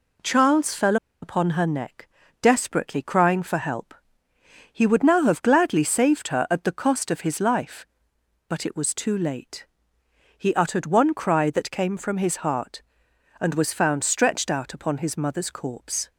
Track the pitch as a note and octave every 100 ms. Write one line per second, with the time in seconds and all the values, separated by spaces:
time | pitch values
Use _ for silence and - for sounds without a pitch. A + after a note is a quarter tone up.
0 | _ _ - B3+ C4 D4+ D4 - G3+ G3+
1 | _ _ - F3+ F3 D#3+ E3+ C#3+ B2 -
2 | - _ _ _ A3+ B3 - - - D3
3 | - F#3+ F3 F#3 F3+ D#3+ D#3 A#2 - -
4 | _ _ _ _ _ - _ - A3+ A3
5 | C#4+ F4 C4+ E3+ A#3 D4 F4+ E3+ D3 -
6 | C4 D4+ - B2+ - F3 A3 - C4+ C4
7 | - E3+ D#3+ - G#3 A#3+ A#2+ - - _
8 | _ _ _ _ _ D#3+ - - D3 -
9 | - G3+ E3 B2+ - - - _ _ _
10 | _ _ _ _ F#3+ F#3+ E3+ F#3+ D#3+ G3+
11 | D4+ D#4 - D#3 D3+ D3+ - - F#3 G3
12 | - G3 F#3+ - D#3+ B2+ - - _ _
13 | _ _ _ _ F3 D#3 D#3 - D#3+ D3
14 | - - B3 - - C#3+ B2 - D#3+ C#3+
15 | D#3 D#3+ D3 D#3+ F3+ - C#3 A#2+ - -
16 | -